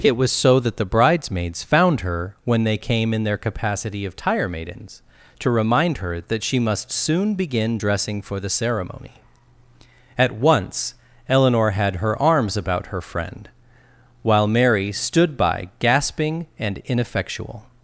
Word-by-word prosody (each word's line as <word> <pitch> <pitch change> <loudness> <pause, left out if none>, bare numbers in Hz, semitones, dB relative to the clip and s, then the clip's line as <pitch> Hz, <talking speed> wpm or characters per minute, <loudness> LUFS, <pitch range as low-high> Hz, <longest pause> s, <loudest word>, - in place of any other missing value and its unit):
It 120 - +4
was 130 -1 +2
so 130 -1 +5
that 120 -3 -3
the 110 - -1
bridesmaids 100 - +1
found 155 - +4
her 90 +1 -5
when 115 -2 +2
they 110 -1 +1
came 115 0 -1
in 110 0 -1
their 105 -1 -1
capacity 105 -1 -4
of 95 -3 -7
tire - - -1
maidens 85 0 -11 0.4
to - - 0
remind 120 +8 +2
her 85 -2 -6
that 110 -1 -3
she 115 +3 0
must 110 -5 -1
soon 195 +7 0
begin 115 - -1
dressing 105 -1 -2
for 100 0 -7
the 100 0 -7
ceremony. 115 -3 -4 0.9
At 125 0 +4
once 140 0 +1 0.3
Eleanor 125 -4 +4
had 100 -2 -1
her 110 +5 -2
arms 145 - +3
about 95 -4 -3
her - - -6
friend, - - -9 0.7
while 105 -2 +4
Mary 110 -3 +3
stood 165 - +1
by 95 -7 0
gasping 155 +6 +1
and 105 -5 -4
ineffectual. 120 -2 -4
110 Hz, 150 wpm, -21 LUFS, 100-130 Hz, 0.9 s, so